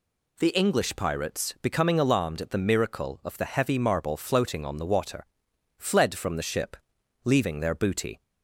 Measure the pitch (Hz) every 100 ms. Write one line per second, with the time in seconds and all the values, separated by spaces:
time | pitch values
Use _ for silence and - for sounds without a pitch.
0 | _ _ _ _ 160 185 196 135 - -
1 | 90 73 78 - - - 123 - 165 165
2 | 131 110 82 80 - 104 95 110 113 -
3 | 67 69 - - - - 135 131 120 92
4 | 76 76 - 131 123 82 71 73 85 98
5 | - - - _ _ _ _ _ - 202
6 | 123 92 92 82 - - - - _ _
7 | _ _ 120 135 98 73 80 82 104 87
8 | 60 - _ _